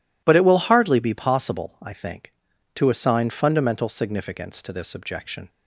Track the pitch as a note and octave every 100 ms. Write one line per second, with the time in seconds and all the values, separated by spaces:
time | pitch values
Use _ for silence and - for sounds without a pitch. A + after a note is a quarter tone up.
0 | _ _ - D#3+ F#3 F3+ - A#3 G#3+ B2+
1 | A#2 G#2 C3 C3 - F#2 E2+ _ - G2+
2 | F#2 F2+ - _ _ _ _ - C3+ -
3 | C3+ A#2 A#2 - D3 D#3 B2+ A2 A2+ -
4 | G#2+ G#2 F#2+ F#2 F2+ - - F#2 E2+ F#2+
5 | - F2 - - F#2 _